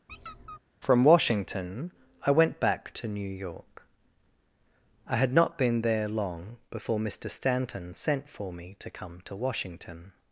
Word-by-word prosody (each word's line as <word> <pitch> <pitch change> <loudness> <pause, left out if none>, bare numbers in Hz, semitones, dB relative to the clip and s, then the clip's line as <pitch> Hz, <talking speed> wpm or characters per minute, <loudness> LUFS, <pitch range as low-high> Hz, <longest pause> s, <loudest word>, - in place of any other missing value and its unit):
From 125 +1 +5
Washington 115 - +4 0.3
I 140 - +6
went 165 +2 +4
back - - 0
to - - -4
New 100 -2 -5
York. 95 -3 -11 1.2
I - - -1
had 125 +2 +2
not 165 +3 +4
been 120 -3 +2
there 110 -2 +1
long 100 0 -5
before 110 -2 -3
Mister 110 -1 -4
Stanton 125 -9 -2
sent 145 +1 -2
for 100 -8 -8
me 90 +2 -12
to - - -9
come 90 0 -12
to 100 - -10
Washington. 95 -7 -6
110 Hz, 140 wpm, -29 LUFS, 95-130 Hz, 1.2 s, I